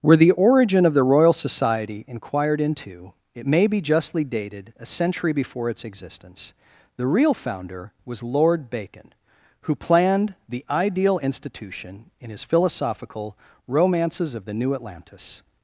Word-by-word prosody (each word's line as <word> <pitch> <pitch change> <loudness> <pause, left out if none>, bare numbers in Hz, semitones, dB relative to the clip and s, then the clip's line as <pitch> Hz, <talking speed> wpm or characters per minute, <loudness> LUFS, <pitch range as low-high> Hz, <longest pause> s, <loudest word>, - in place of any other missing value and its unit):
Were 160 +1 +8
the 165 +3 +8
origin 195 -2 +5
of 160 -3 +3
the 140 - +5
Royal 150 +6 +6
Society 110 -5 -2
inquired 145 +5 -3
into, 100 - -5 0.2
it 120 +2 -12
may 165 +9 +4
be 210 -1 -1
justly 155 +1 0
dated 105 -4 -8
a 115 - -15
century 170 +2 -1
before 125 -4 -4
its 115 - -8
existence; 100 -5 -11 0.4
the 125 - -5
real 265 - +3
founder 95 - -10
was 120 -1 -10
Lord 150 +3 +1
Bacon, 110 -6 -11 0.5
who 150 - -2
planned 190 +5 +2
the 125 +3 -8
ideal 190 0 +1
institution 110 - -8 0.2
in 120 - -14
his 105 -2 -8
philosophical 115 - -2 0.3
romances 170 0 0
of 110 -4 -10
the 105 - -9
New 125 +5 -2
Atlantis! 105 -10 -12
140 Hz, 145 wpm, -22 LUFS, 110-170 Hz, 0.5 s, Were